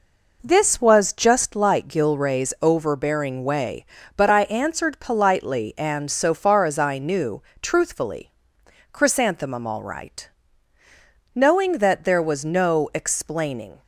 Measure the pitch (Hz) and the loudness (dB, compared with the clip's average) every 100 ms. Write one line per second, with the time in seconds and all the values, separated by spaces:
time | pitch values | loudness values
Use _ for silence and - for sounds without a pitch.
0 | _ _ _ _ 240 370 415 - 233 214 | _ _ _ _ 2 2 2 2 6 6
1 | 196 - 233 247 - 208 202 156 - 160 | 4 2 2 2 0 0 2 2 0 0
2 | 151 147 143 131 131 - 160 165 151 139 | 0 0 0 -2 -4 0 2 2 0 -2
3 | 147 151 139 131 127 147 117 64 _ - | -2 -2 -4 -4 -4 -2 -4 -8 _ -20
4 | - - 202 208 202 220 294 320 320 - | -14 0 4 4 2 -2 -4 -2 -6 -6
5 | - 226 202 185 113 131 107 - 151 147 | -4 2 2 2 -2 -6 -6 -6 -6 -4
6 | 147 - 170 160 202 208 170 147 143 135 | -6 -4 -2 0 2 2 2 0 -2 -2
7 | 143 196 127 98 _ _ - 349 339 - | -4 -2 -4 -8 _ _ -2 0 0 -4
8 | 117 78 - _ _ _ _ _ _ - | -8 -8 -16 _ _ _ _ _ _ 0
9 | 285 - 226 165 135 123 117 107 101 78 | 0 2 -2 -2 -8 -6 -6 -8 -8 -12
10 | - - - _ _ _ _ _ _ - | -14 -18 -20 _ _ _ _ _ _ -20
11 | _ _ _ 247 277 359 381 311 202 180 | _ _ _ 2 4 4 0 2 2 2
12 | - 180 160 143 156 180 180 160 147 160 | 0 0 0 -2 -2 0 2 2 0 -6
13 | - - - 156 151 120 101 71 | -6 -8 -6 -6 -6 -6 -12 -20